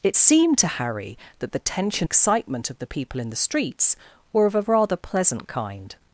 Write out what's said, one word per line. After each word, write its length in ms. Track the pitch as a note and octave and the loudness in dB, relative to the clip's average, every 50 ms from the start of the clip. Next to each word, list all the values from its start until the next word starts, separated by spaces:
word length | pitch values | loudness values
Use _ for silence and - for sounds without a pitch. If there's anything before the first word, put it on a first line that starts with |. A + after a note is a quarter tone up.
| - | 0
It 140 | G3 - | 0 2
seemed 420 | - - - D4+ D#4+ E4 E4+ D4 - | 4 4 6 6 6 6 4 4 4
to 80 | - | 2
Harry 500 | E3 - - B2 A#2+ A2 G#2 G2 G#2 A#2 - - - - _ | 0 0 -2 -4 -4 -4 -4 -6 -8 -12 -14 -18 -20 -8 _
that 120 | - - | -8 -4
the 80 | - D3 | -4 -4
tension 500 | _ - - F#3+ F#3+ G#3 - - | _ -4 -4 -2 -2 -2 -2 -2
excitement 680 | - - - - - G#3+ G#3 A#3 - - C3+ A#2+ A2+ - | -2 0 2 2 4 4 2 2 0 -4 -6 -6 -6 -8
of 100 | B2+ _ | -8 _
the 80 | B2 | -10
people 320 | - - D#3 C3 _ - B2+ | -8 -6 -8 -6 _ -6 -6
in 120 | A#2+ A2+ | -6 -4
the 60 | G#2+ | -4
streets 600 | - - - - D4+ B3 C#3 - - - - - - - - - _ _ _ | -4 -4 -2 -2 -2 -2 -2 -2 -2 -2 -2 -2 -6 -10 -20 -20 _ _ _
were 160 | - A3 G#3+ | 2 4 4
of 80 | G#3 G3+ | 4 4
a 80 | G#3+ | 0
rather 340 | G#3 A3+ A3+ A3 G#3+ G#3 F#3 | 2 4 4 4 4 2 0
pleasant 500 | - - - - F#3 - - B2 A2+ - | -4 -4 -2 -2 0 2 2 0 -2 -8
kind. 500 | - - B2 A2 G2+ G2+ G2 F#2+ G2+ - _ _ _ | -6 -6 -6 -6 -6 -8 -12 -14 -16 -18 _ _ _